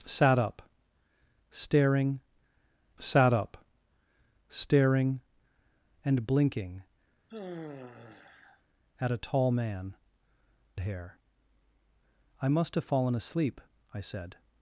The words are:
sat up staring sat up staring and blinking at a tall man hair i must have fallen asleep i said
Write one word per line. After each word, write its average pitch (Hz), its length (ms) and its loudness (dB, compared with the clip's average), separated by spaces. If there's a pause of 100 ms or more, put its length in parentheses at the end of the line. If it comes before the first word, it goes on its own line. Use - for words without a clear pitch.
sat 131 340 4
up 107 240 -4 (840)
staring 139 720 0 (760)
sat 127 360 6
up 104 240 -4 (880)
staring 135 760 2 (840)
and 127 220 0
blinking 110 560 0 (2250)
at 123 100 -2
a 120 80 -2
tall 127 320 0
man 104 460 -4 (840)
hair 90 400 -8 (1200)
i 131 60 -2
must 156 280 0
have 165 100 -2
fallen 127 300 0
asleep 135 460 -4 (320)
i 104 60 -8
said 95 380 -10 (240)